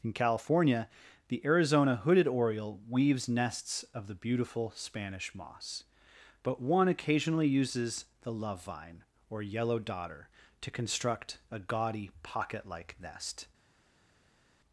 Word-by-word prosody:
In 115 -1 -3
California, 120 - +3 0.4
the 125 - -4
Arizona 150 -4 +6
hooded 180 +2 +7
oriole 110 -5 0
weaves 130 0 +3
nests 120 0 -1
of 115 -5 -9
the 105 - -10
beautiful 115 +1 -2
Spanish 95 -3 -7
moss; - - -10 0.6
but 130 0 -2
one 180 +9 +5
occasionally 160 -2 +3
uses 130 -4 +1 0.2
the 120 - -5
love 105 -4 -6
vine 85 -2 -13 0.3
or 110 -1 -7
yellow 115 +3 -1
dodder 90 -8 -8 0.3
to - - -8
construct - - -2
a 115 - -7
gaudy, 110 0 -3
pocket - - -5
like - - -12
nest. - - -8
120 Hz, 120 wpm, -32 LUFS, 110-135 Hz, 0.6 s, hooded